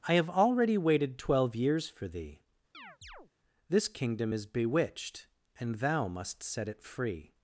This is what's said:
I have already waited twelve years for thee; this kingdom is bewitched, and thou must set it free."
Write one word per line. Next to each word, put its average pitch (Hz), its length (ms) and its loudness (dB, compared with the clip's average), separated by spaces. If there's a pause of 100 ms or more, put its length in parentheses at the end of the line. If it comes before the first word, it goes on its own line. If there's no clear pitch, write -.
I 170 80 4
have 170 160 2
already 226 480 4
waited 147 400 2
twelve 131 360 2
years 147 320 0
for - 200 -10
thee; 80 340 -10 (1300)
this 196 220 2
kingdom 113 460 -2
is 104 120 -4
bewitched, - 840 -2 (300)
and 117 180 -4
thou 131 340 0
must 90 340 -8
set 107 240 -6
it - 160 -10
free." 95 480 -6 (120)